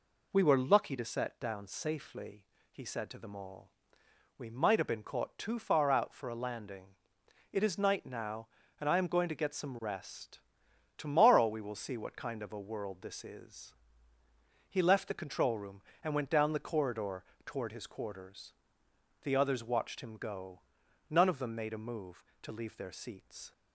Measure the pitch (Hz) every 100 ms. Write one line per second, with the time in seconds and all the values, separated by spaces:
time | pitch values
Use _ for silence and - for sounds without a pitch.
0 | _ _ _ 196 165 131 131 202 - 127
1 | 113 - 117 _ 120 104 101 - 151 156
2 | - 113 101 104 _ _ _ - 123 123
3 | 107 113 104 101 95 95 101 _ _ _
4 | _ _ _ - 117 117 170 214 147 110
5 | - 131 120 - - 233 - 165 143 131
6 | - - 127 117 123 117 101 98 95 98
7 | _ _ _ _ _ 196 208 170 196 202
8 | 139 123 107 110 113 _ _ _ 147 175
9 | 180 175 175 151 147 - 143 120 110 98
10 | - - - - _ _ _ _ _ -
11 | 151 151 226 175 113 110 104 101 - 120
12 | 107 - 127 113 104 104 101 107 101 92
13 | 104 - 107 104 104 - - _ _ _
14 | - _ _ _ _ _ _ 190 170 190
15 | - - 120 - 139 113 101 98 _ _
16 | 156 147 139 156 151 151 - 156 139 113
17 | 101 92 _ _ - 139 113 110 - -
18 | 113 95 92 101 - _ _ _ _ _
19 | _ _ 143 135 139 127 117 120 - -
20 | 117 110 110 98 92 90 _ _ _ _
21 | _ 156 190 135 123 113 110 107 113 117
22 | 92 87 _ _ - 113 113 - 95 -
23 | - 95 _ - - _ _